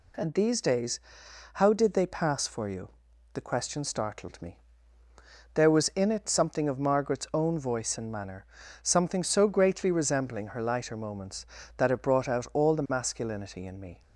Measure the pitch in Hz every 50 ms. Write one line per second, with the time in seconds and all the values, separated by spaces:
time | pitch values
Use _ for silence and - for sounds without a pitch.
0 | _ - - - 208 165 147 185 208 233 247 226 - 156 127 123 117 120 - -
1 | _ - - - - - - - - - - - 190 208 214 202 226 214 - 190
2 | 180 175 - - 180 156 143 - - - - 120 110 101 95 92 92 - - _
3 | _ _ - _ _ _ _ 135 - - - 123 - - - 147 143 - - -
4 | 110 107 104 - - 90 - - 85 85 85 _ _ - - _ _ - - -
5 | - _ - - - - - - - - - 156 156 160 156 156 151 - - 190
6 | 190 208 220 208 - - - - 165 160 - 160 151 147 131 131 143 143 143 143
7 | 139 139 139 - - - - 160 160 165 170 160 135 127 120 113 110 - - -
8 | 113 113 113 104 101 95 95 95 - _ - - - - - - - - - 175
9 | 180 170 - 185 170 - - 202 202 214 190 196 190 190 185 - - 190 175 170
10 | 151 - 147 135 135 123 120 104 104 104 107 123 113 117 120 123 117 - 117 110
11 | 107 107 104 98 95 95 - - - - - - - - - - 131 127 127 -
12 | - 139 131 131 123 143 120 123 120 - _ 147 151 156 160 151 143 - 131 127
13 | 120 - - - 120 113 107 101 101 92 - 92 92 92 92 98 95 90 85 -
14 | - _ -